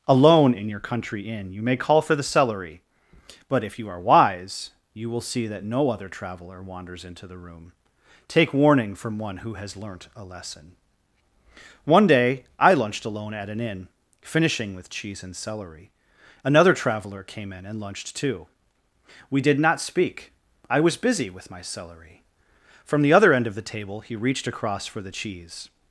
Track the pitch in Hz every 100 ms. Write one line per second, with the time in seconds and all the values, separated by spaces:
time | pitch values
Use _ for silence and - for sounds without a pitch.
0 | - 135 147 165 139 107 107 104 - 120
1 | - 107 101 110 95 95 117 127 - 156
2 | - 151 139 160 127 101 87 80 _ _
3 | _ _ - - _ 131 107 - 107 87
4 | 95 160 120 92 95 - - _ _ 110
5 | 117 117 - 127 110 104 101 123 147 104
6 | 95 - 92 90 87 92 95 90 90 87
7 | 90 85 92 90 87 82 82 _ _ _
8 | _ _ _ 165 165 139 147 139 107 95
9 | 120 107 107 92 113 101 104 98 107 90
10 | - - 95 87 - - 78 95 _ _
11 | _ _ _ _ _ - - _ - 170
12 | 202 131 123 131 _ - 135 170 107 -
13 | 113 104 107 107 101 107 117 92 92 _
14 | _ _ - 160 160 - 107 92 - -
15 | 104 98 92 87 - 107 90 78 92 _
16 | _ _ _ _ 131 151 180 156 127 110
17 | 104 98 95 - 101 92 95 110 101 98
18 | - - 143 95 80 _ _ _ _ _
19 | _ - _ 139 143 139 160 147 - -
20 | 160 - - _ _ _ _ 131 165 160
21 | 240 214 104 90 - 90 87 - 85 85
22 | 82 85 _ _ _ _ _ _ - 147
23 | 143 175 202 131 117 101 - 110 101 104
24 | - 113 123 135 123 - 113 98 - 110
25 | 95 - 110 90 82 - - _ _